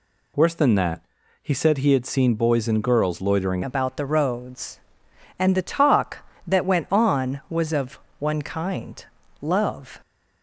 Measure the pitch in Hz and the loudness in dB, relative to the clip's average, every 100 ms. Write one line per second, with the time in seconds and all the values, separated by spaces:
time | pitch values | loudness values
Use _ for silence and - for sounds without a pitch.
0 | _ _ _ - 165 - 139 101 87 82 | _ _ _ 0 0 4 2 4 2 -2
1 | _ _ _ _ - 139 160 143 143 135 | _ _ _ _ -6 0 2 2 2 2
2 | 123 - 127 110 117 120 110 110 123 120 | 2 0 2 2 2 2 2 0 2 2
3 | 95 82 95 101 92 90 92 131 131 - | 2 0 0 2 0 -2 -2 -4 -4 -4
4 | 139 156 139 120 127 127 - - _ _ | -2 0 0 -4 -10 -14 -14 -16 _ _
5 | _ _ - - 185 185 - - 294 160 | _ _ -20 -2 0 0 -2 0 4 4
6 | 123 - - - - 185 165 180 - 202 | 0 -12 -18 -18 -2 0 2 0 0 0
7 | 226 139 127 139 _ 165 156 151 131 - | 2 0 -2 -6 _ -4 -2 -2 -4 -12
8 | _ _ 151 151 147 160 175 156 - - | _ _ -4 -4 -6 -6 -4 -6 -8 -16
9 | - _ _ - 147 190 185 123 135 - | -20 _ _ -10 -2 0 0 -4 -16 -20
10 | _ _ _ _ | _ _ _ _